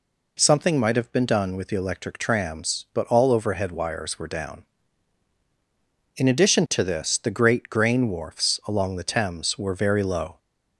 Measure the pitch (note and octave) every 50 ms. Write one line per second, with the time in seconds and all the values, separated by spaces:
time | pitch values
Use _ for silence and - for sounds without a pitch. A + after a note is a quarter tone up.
0 | _ _ _ _ _ _ _ - - - D3+ D3+ - F3+ D#3+ C#3 A2+ A2 A#2 A#2+
1 | A#2 _ - B2+ B2+ A#2 A#2 G#2 G2 F#2 F#2 F#2+ F#2 - A2 G2 F#2 F#2 F2 -
2 | - G2+ - - - - A#2 G#2+ F#2 D#2+ D#2+ D#2+ E2 - - - - _ _ A#2
3 | G2+ - A#2+ A#2 B2+ C3+ B2 A2+ G#2+ A2 F#2 E2+ G2+ F2 F2 E2 E2 E2 D#2+ D#2+
4 | D#2+ - - - E2 D#2+ - E2 D2+ C#2+ D2 E2 - _ _ _ _ _ _ _
5 | _ _ _ _ _ _ _ _ _ _ _ _ _ _ _ _ _ _ _ _
6 | _ _ _ - C3 C3 B2 B2+ F#3 G#3 - B2 B2 - - - F#2+ F#2 E2+ D#2
7 | D2+ - - - - A#2 G2 - A#2+ A2+ A#2+ A#2 _ - - A2 G#2+ A2+ A#2+ B2+
8 | B2 A2 F#2 E2 D#2 D#2 - - - - - - _ - G#2 G2+ F#2+ F#2+ F#2+ F2+
9 | E2+ - - A#2+ G#2+ F#2 F2 E2 - - - - G#2 G2 F#2 F#2 G#2 G2+ G#2 G#2
10 | G2 F#2+ F2+ E2 D#2 D#2+ - _ _ _ _ _ _ _ _